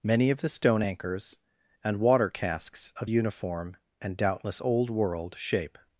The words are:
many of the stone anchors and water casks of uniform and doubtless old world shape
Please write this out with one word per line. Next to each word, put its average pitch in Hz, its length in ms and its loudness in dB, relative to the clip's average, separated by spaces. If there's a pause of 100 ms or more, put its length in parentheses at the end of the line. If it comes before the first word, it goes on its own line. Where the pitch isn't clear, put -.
many 117 280 4
of 139 100 -2
the 165 80 -2
stone 110 320 4
anchors 95 580 -4 (460)
and 104 160 -2
water 117 300 4
casks - 720 -4
of 110 100 -4
uniform 101 720 -2 (240)
and 98 160 -6
doubtless 98 420 -2
old 120 300 0
world 90 480 -2
shape - 400 -4 (220)